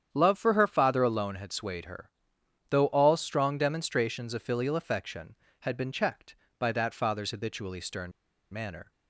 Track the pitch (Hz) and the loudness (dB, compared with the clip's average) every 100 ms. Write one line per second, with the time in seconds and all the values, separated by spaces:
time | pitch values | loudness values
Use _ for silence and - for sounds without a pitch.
0 | _ 139 175 202 233 214 208 - 131 127 | _ 2 4 4 2 4 4 4 4 4
1 | 123 110 101 95 98 - 104 90 90 - | 2 2 -4 -6 -8 -8 -6 -8 -10 -14
2 | - _ _ _ _ _ _ 143 143 143 | -16 _ _ _ _ _ _ 4 4 6
3 | 147 160 - 147 139 143 143 160 - 131 | 6 6 0 0 0 0 -2 -2 -2 -2
4 | 113 - 117 117 - 120 127 160 - 104 | -2 -4 -8 -8 -4 -2 0 -4 -4 -6
5 | - 87 80 - _ _ - 123 131 - | -4 -12 -14 -20 _ _ -6 -4 -6 -2
6 | 196 - - - _ _ 120 110 117 - | -4 -4 -20 -20 _ _ -2 0 -2 0
7 | 113 104 101 107 110 - 98 90 - 98 | -2 -2 -6 -6 -8 -6 -8 -8 -8 -8
8 | 90 - _ _ _ 104 107 82 90 _ | -10 -14 _ _ _ -10 -10 -10 -16 _